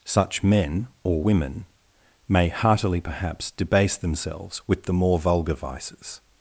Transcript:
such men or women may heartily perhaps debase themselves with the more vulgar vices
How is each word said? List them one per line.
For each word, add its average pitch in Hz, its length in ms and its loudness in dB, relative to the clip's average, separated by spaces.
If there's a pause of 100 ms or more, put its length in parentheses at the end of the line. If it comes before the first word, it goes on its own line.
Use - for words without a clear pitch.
such - 400 -2
men 98 440 2 (160)
or 82 200 0
women 80 460 0 (640)
may 90 200 4
heartily 101 520 2
perhaps 82 500 -6
debase 98 460 0
themselves 85 680 -6
with - 180 0
the 92 80 -2
more 90 260 4
vulgar 82 360 0
vices - 680 -12 (200)